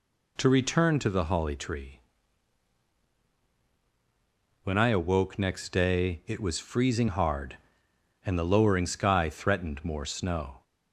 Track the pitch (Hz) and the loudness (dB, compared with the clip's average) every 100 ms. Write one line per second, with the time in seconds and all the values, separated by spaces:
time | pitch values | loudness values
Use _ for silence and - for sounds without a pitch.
0 | _ _ _ - 135 131 127 - 165 151 | _ _ _ 0 4 4 2 2 2 2
1 | 113 95 80 90 78 71 - 76 65 - | 0 0 0 0 -2 -6 -8 -10 -10 -20
2 | _ _ _ _ _ _ _ _ _ _ | _ _ _ _ _ _ _ _ _ _
3 | _ _ _ _ _ _ _ _ _ _ | _ _ _ _ _ _ _ _ _ _
4 | _ _ _ _ _ _ - 95 120 101 | _ _ _ _ _ _ -2 2 4 2
5 | 90 95 95 - 95 - - 95 90 90 | 2 2 2 -2 -2 -2 -4 0 2 2
6 | 92 82 - 107 98 80 - 123 127 117 | 0 -4 -8 -6 -4 -6 -6 -2 0 0
7 | 117 87 82 71 67 - _ _ _ _ | -2 0 -2 -2 -8 -16 _ _ _ _
8 | _ _ - 87 85 101 107 92 87 - | _ _ -4 -2 2 4 4 2 0 0
9 | 101 92 80 - - 98 85 71 85 76 | 2 2 0 -2 0 0 -2 -6 -6 -6
10 | 71 - 95 85 69 - _ _ _ | -8 -6 -4 -4 -6 -16 _ _ _